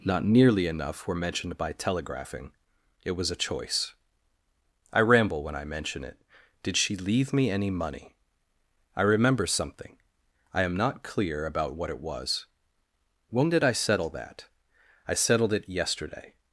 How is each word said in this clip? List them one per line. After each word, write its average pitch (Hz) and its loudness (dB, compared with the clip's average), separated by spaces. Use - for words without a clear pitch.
Not 92 0
nearly 110 6
enough 80 -4
were 92 -2
mentioned 87 -4
by 80 -4
telegraphing. 69 -6
It - -4
was 87 -2
a 87 -4
choice. - -6
I - 4
ramble 110 6
when 76 -6
I 71 -8
mention 76 -8
it. - -14
Did 92 -2
she - 0
leave 107 0
me 135 2
any 98 0
money. 85 -6
I - -2
remember 107 4
something. - -6
I 92 0
am 90 0
not 113 -2
clear 78 -2
about 78 -2
what 82 -6
it 67 -8
was. 69 -6
When 135 2
did 165 2
I 135 4
settle 92 0
that. - -12
I 85 -2
settled 110 2
it 101 -2
yesterday. - -6